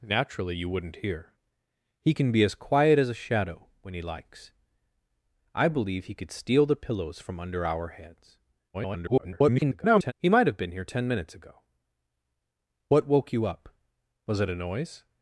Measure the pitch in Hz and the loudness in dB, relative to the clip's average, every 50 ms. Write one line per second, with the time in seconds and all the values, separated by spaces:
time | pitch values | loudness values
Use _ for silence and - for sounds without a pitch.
0 | 117 104 101 117 139 - - - 98 90 87 85 87 90 92 92 85 85 82 - | -2 0 0 0 0 -2 -4 -6 -4 -4 -4 -4 -4 -2 -2 -4 -4 -6 -12 -8
1 | - 101 87 78 - _ _ _ _ _ _ _ _ _ _ _ _ _ _ _ | -6 -6 -6 -6 -10 _ _ _ _ _ _ _ _ _ _ _ _ _ _ _
2 | _ 156 156 - 143 123 113 110 104 98 - _ - - 143 139 147 156 151 143 | _ 0 0 2 0 2 4 4 4 4 2 _ -4 0 4 4 6 6 6 6
3 | 135 123 117 - - - 120 107 95 90 82 - - _ _ _ _ 98 92 87 | 4 0 -4 -10 -4 -2 0 0 0 -2 -8 -14 -20 _ _ _ _ -12 -10 -8
4 | 82 85 82 76 - _ - - - - _ _ _ _ _ _ _ _ _ _ | -8 -8 -10 -10 -14 _ -20 -20 -20 -20 _ _ _ _ _ _ _ _ _ _
5 | _ _ _ _ _ _ _ _ _ _ _ - 139 165 156 139 107 98 92 92 | _ _ _ _ _ _ _ _ _ _ _ 0 0 2 2 0 -2 -2 -4 -6
6 | - - 101 - - - - - - - 120 143 147 143 147 - - - 117 98 | -6 -8 -12 -12 -12 -12 -12 -12 -2 2 4 4 4 4 0 -2 -2 -6 -4 -4
7 | 85 76 71 - - - 95 87 87 90 90 90 85 82 80 82 85 85 - - | -4 -8 -10 -12 -12 -12 -10 -8 -8 -6 -4 -2 -2 -2 -2 -4 -6 -8 -12 -16
8 | 82 82 85 _ _ _ _ _ _ _ _ _ _ _ - 95 107 95 104 90 | -20 -20 -20 _ _ _ _ _ _ _ _ _ _ _ -8 -8 -6 -6 -6 -8
9 | 82 - 123 131 - 87 90 - 139 123 117 135 156 143 127 - - 220 226 202 | -2 0 0 0 0 -2 0 2 4 4 4 2 2 0 -2 0 2 4 4 4
10 | - 120 - _ - 180 208 247 240 156 107 - 95 87 87 92 92 - - 123 | 4 0 -6 _ 0 2 4 4 4 2 0 -4 -8 -6 -6 -8 -10 -4 -4 -4
11 | 123 123 127 101 82 - - - - - - _ _ _ _ _ _ _ _ _ | -2 0 -2 -2 -4 -8 -14 -20 -20 -20 -20 _ _ _ _ _ _ _ _ _
12 | _ _ _ _ _ _ _ _ _ _ _ _ _ _ _ _ _ _ 139 151 | _ _ _ _ _ _ _ _ _ _ _ _ _ _ _ _ _ _ 2 2
13 | 143 143 143 143 131 - - 117 110 98 87 _ _ - _ _ _ _ _ _ | 4 4 2 2 2 0 -4 -2 -2 -4 -6 _ _ -20 _ _ _ _ _ _
14 | _ _ _ _ _ - 107 98 104 90 90 87 87 87 95 117 165 - - - | _ _ _ _ _ -4 0 0 0 -2 -2 -6 -6 -6 -4 -6 -6 -8 -12 -20
15 | _ _ _ _ | _ _ _ _